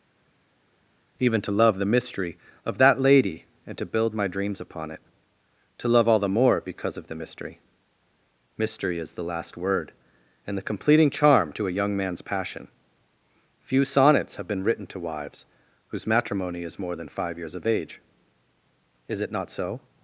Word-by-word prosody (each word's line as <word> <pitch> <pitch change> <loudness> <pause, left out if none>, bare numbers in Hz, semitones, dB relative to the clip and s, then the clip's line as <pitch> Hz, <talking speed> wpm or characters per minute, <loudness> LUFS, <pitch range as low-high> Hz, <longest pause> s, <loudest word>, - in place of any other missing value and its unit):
Even 120 -4 +2
to 100 - -5
love 110 -1 +4
the 100 - 0
mystery 105 -6 -1 0.3
of - - -4
that 130 0 +7
lady 135 -11 +5 0.2
and - - -11
to - - -4
build 110 0 0
my 105 -2 0
dreams 100 +1 -4
upon 80 -1 -9
it? 80 - -11 0.8
to 120 - -2
love 120 -1 +5
all 110 -1 +6
the 100 - 0
more 115 +7 +4
because - - -7
of - - -10
the 80 - -9
mystery? 80 0 -10 1.0
Mystery 110 -5 -2
is 80 -2 -7
the 90 - -8
last 85 0 -6
word 95 +2 -1 0.6
and 100 -1 -4
the 95 - -5
completing 150 +8 +4
charm 130 - +5
to 105 - -2
a 90 - -2
young 100 +1 -1
man's 95 -3 -3
passion. - - -5 1.0
Few 135 +1 +3
sonnets 140 +2 +4
have - - -8
been 100 -3 -3
written 105 -1 -1
to 95 - -10
wives 75 -4 -8 0.4
whose - - -8
matrimony 95 -6 0
is 85 - -8
more 90 -2 -4
than 85 - -10
five 85 -1 -5
years 85 +1 -8
of 90 - -10
age 115 - -1 1.1
is - - -4
it - - -4
not - - -4
so? - - -5
100 Hz, 175 wpm, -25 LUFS, 90-115 Hz, 1.1 s, that